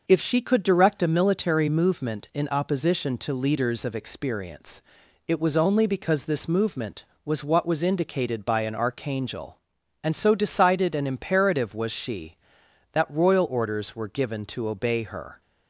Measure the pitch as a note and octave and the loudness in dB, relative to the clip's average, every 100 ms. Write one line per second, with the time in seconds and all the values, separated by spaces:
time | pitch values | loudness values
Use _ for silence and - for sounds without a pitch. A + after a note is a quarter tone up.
0 | - F#3+ - B3 B3 B3 F#3 F3 F#3+ - | 6 4 4 -2 2 2 4 6 6 4
1 | E3+ E3 G3 F#3+ F3+ D#3+ D3+ D#3 F3+ F3 | 0 2 2 0 0 2 2 2 2 0
2 | B2 G#2+ - C#3+ D3 C#3+ C#3 C#3 D#3+ F3+ | -4 -6 -8 -6 -2 -2 -2 0 0 0
3 | C#3+ B2 - C3 C#3 D3 B2 A#2 B2 A2 | -2 -4 -4 -2 0 2 0 0 -4 -6
4 | - - C#3 G#2+ F2+ D2+ - - _ _ | -10 -6 -4 -4 -6 -12 -18 -20 _ _
5 | _ _ - D#3+ D#3+ D3+ E3+ G#3 A3 F#3+ | _ _ -4 0 2 2 4 4 2 0
6 | - D3+ - D3 - F3 G#3+ - G#2+ - | 0 0 0 -4 0 0 0 -2 -6 -8
7 | - _ - D3+ C#3+ E3 F3 D#3 F3 F#3+ | -20 _ -4 -4 2 0 2 0 0 0
8 | E3 C#3 B2 A2+ G#2 A2+ A2 A2 A#2+ - | -2 -2 -2 -2 0 0 0 -2 -2 -2
9 | D3 C3+ B2+ F#2 C2+ - _ _ _ _ | -6 -4 -4 -6 -12 -16 _ _ _ _
10 | D#3+ D#3+ G#3+ G#3+ G#3 - F3+ F#3 F3+ D3 | -6 0 2 2 0 4 4 4 0 0
11 | C#3 C3 - F#3+ G3 D3+ A2 G#2+ A2+ - | -2 -4 0 2 2 0 -2 -4 -6 -4
12 | - G#2 D#2+ _ _ _ _ _ _ D3+ | -6 -8 -8 _ _ _ _ _ _ -2
13 | D#3+ D3 F3+ F#3+ D#3+ B2+ G#2+ G#2+ G#2 A2+ | -2 2 2 4 2 -2 -2 -4 -6 -8
14 | G#2+ - B2 A2 G2+ - A2 G#2 A#2+ A#2 | -8 -4 -4 -4 -6 -6 -6 -2 -2 -2
15 | A2 F#2+ - - _ _ | -4 -10 -12 -18 _ _